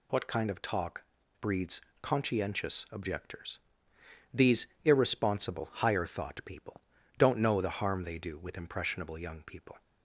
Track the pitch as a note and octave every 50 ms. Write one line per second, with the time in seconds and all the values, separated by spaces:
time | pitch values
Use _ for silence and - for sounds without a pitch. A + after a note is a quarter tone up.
0 | _ _ - B2+ - - - A#2 A2 G#2 F#2 - - - - G2 F2 E2+ _ -
1 | _ _ _ _ _ _ _ _ - G#2 G2 F#2 F#2 E2+ - - - _ _ _
2 | - - D3 C#3+ - - B2+ A2 G2 G2+ G2+ - - - - - - - - G2+
3 | F2+ F#2+ E2+ D2+ - _ - - - - - - _ _ _ _ _ _ _ _
4 | - - - - _ _ - A#2+ C3 B2+ A#2+ A2+ - _ _ _ _ D#3 D3 C3+
5 | B2 - - - A#2 G#2+ G2+ G2+ - - F2 - C#2+ - - - - A#2 G#2 F#2
6 | F2 E2 - - D#2 C#2 - - - - F2+ - _ - - - _ _ _ _
7 | _ _ _ - C#3 C3 A#2+ A2+ A2 A2+ G#2+ F#2+ F#2 F2 - - G#2 G2 G2 F#2
8 | F2+ E2+ E2 E2 - E2+ D2+ D2 F2+ F2 D2+ - E2+ E2 - F#2+ F2+ - - -
9 | E2+ D#2+ D#2+ D#2+ E2+ E2 D#2+ D#2+ D#2 - - F2 _ - - - _ _ _ _